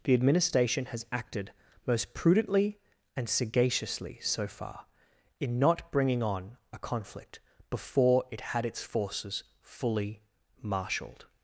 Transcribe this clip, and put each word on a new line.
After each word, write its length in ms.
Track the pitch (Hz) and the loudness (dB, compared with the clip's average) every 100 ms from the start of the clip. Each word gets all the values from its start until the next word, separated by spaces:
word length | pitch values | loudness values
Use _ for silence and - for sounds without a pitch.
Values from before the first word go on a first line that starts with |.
The 100 | - | 4
Administration 720 | 123 127 170 - 127 123 - | 4 6 4 2 2 2 -2
has 200 | 127 113 - | -4 -10 -6
acted 400 | 120 - - 101 _ _ _ | -8 -6 -8 -8 _ _ _
most 280 | - 117 - | 0 0 -2
prudently 680 | - 165 185 - 196 208 - _ _ _ | 2 4 4 4 0 0 -4 _ _ _
and 140 | - 120 | -8 -2
sagaciously 920 | - 113 123 123 - 110 - 87 - | -2 2 2 2 2 -4 -8 -8 -8
so 260 | - - 101 | -4 -2 -4
far 380 | - 104 - - _ _ _ _ _ | -6 -10 -10 -18 _ _ _ _ _
in 200 | 123 120 | -4 4
not 320 | 143 165 - | 4 4 0
bringing 320 | 139 135 123 | 0 2 2
on 340 | 110 95 95 123 _ | 0 -2 -6 -18 _
a 60 | - | -12
conflict 600 | - 117 101 - - - _ _ - | -6 -6 -6 -16 -18 -20 _ _ -8
before 540 | - - - 127 127 - | -8 0 4 6 4 2
it 80 | 110 | -10
had 260 | - 127 113 | -4 -2 -2
its 160 | - | -6
forces 600 | - 117 98 - 101 - - _ | -4 -2 -2 -6 -8 -10 -10 _
fully 600 | - - 117 110 104 107 _ _ _ _ | -20 -4 0 0 -2 -8 _ _ _ _
marshalled. 640 | 110 98 92 - 55 58 - _ | -4 -2 -2 -6 -8 -16 -20 _